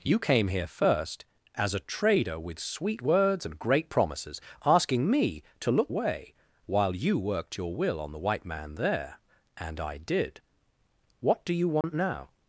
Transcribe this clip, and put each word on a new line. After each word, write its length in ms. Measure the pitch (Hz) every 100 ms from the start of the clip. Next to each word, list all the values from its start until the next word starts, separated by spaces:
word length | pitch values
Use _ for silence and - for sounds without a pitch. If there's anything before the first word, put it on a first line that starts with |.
"You 140 | - 220
came 300 | - 127 98
here 180 | 92
first 600 | 82 - 185 90 82 - - _ _
as 220 | - 104
a 100 | 95
trader 540 | - - 214 185 110 80
with 180 | 82 82
sweet 460 | - - 196 220
words 420 | 123 180 196 190
and 140 | - 78
great 280 | 110 139 -
promises, 540 | 131 90 71 - - - -
asking 460 | 139 175 - 123 156
me 320 | 285 185 76 - _
to 100 | -
look 240 | 127 262
way 460 | 160 233 78 - _ _ _ -
while 300 | 101 98 90
you 220 | 170 190
worked 400 | 98 92 - -
your 180 | 87 92
will 240 | 185 80
on 140 | 73
the 100 | 76
white 220 | 95 107 90
man 300 | 78 76 78
there. 440 | 156 147 67 - _ _ _ -
And 200 | 82 78
I 200 | 78 73
did. 420 | 80 - 95 - _ _ _ _ _ _ _ _
What 240 | 123 -
do 80 | -
you 160 | 175 175
want 260 | 151 160
now? 360 | 156 190 139 131 _